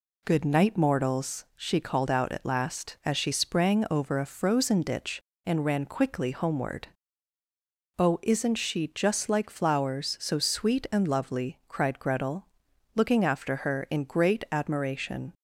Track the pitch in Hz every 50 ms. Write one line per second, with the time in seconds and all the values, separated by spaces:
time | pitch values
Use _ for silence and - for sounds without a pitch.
0 | _ _ _ _ _ - 170 147 139 143 143 156 185 220 214 180 160 147 143 131
1 | 135 131 131 131 139 - - - - _ _ _ - - - 160 - - - 131
2 | 135 131 135 127 127 - - - - - 131 127 127 160 - - - - - _
3 | _ 151 143 - - 151 135 - - - - 175 175 190 202 214 220 - 165 147
4 | 139 - 143 139 139 - - - - 185 220 254 254 - 226 180 151 - 120 -
5 | _ - - - _ _ _ _ _ 185 165 160 143 151 143 143 143 - - -
6 | 269 262 - - 139 123 - - - 165 156 135 120 - - - - - _ _
7 | _ _ _ _ _ _ _ _ _ _ _ _ _ _ _ _ _ _ _ -
8 | 180 175 170 - - - 226 220 - 233 226 - - - - 180 156 151 _ -
9 | - 202 208 - - - 214 214 208 - - - 180 160 151 143 139 135 131 139
10 | 135 - - - - - 156 147 - - - - - - 247 262 - - - 208
11 | 196 156 135 135 131 - 135 127 127 131 - _ _ _ - - 151 135 135 -
12 | - 139 131 127 135 131 147 190 - _ _ _ _ _ _ _ _ _ _ 220
13 | 220 - 247 233 196 151 135 - - - 135 135 - 143 139 135 135 _ 151 147
14 | 139 135 - 170 170 180 214 226 - - 156 151 147 - 151 143 139 135 135 -
15 | - - 127 127 131 131 - _